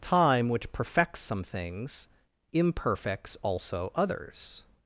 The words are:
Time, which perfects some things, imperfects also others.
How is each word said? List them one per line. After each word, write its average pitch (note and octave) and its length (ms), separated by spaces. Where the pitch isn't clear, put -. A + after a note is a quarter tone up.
Time, C3+ 480
which A#2 220
perfects - 500
some G2 220
things, F#2 640
imperfects B2+ 880
also F#2 540
others. - 680